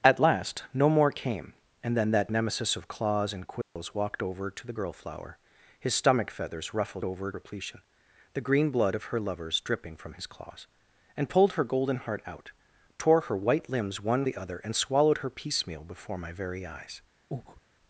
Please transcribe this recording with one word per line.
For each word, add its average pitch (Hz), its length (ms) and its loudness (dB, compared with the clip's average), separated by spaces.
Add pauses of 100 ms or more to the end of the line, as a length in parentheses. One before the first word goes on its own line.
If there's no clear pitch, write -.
At 135 160 8
last 127 440 2 (100)
no 139 160 6
more 151 220 6
came, 92 420 -6 (300)
and 120 120 0
then 110 160 4
that 104 180 4
Nemesis 113 460 0
of 92 120 -12
claws 104 460 -2
and 92 120 -8
quills - 480 -10
walked 104 300 -4
over 95 260 -4
to - 180 -12
the 120 60 -10
girl 98 220 -6
flower, 82 440 -12 (400)
his - 180 -2
stomach 127 360 4
feathers 82 420 -8
ruffled 101 320 -2
over 95 280 -4
repletion, - 480 -10 (500)
the 139 100 -4
green 143 280 4
blood 110 260 4
of 107 100 -6
her 117 140 -2
lovers 85 400 -2
dripping 85 380 -4
from 80 160 -14
his - 120 -12
claws, - 400 -16 (520)
and 139 120 0
pulled 190 240 6
her 139 120 0
golden 131 320 0
heart 110 280 -4
out, 82 260 -12 (460)
tore 160 240 6
her 113 140 -2
white 123 340 2
limbs 104 300 -2
one 120 260 2
the 135 100 0
other, 87 240 -8
and 110 160 -6
swallowed 147 440 4
her 131 120 -4
piecemeal 82 540 -6
before 92 340 -10
my 85 140 -8
very 92 340 -6
eyes! - 340 -14 (880)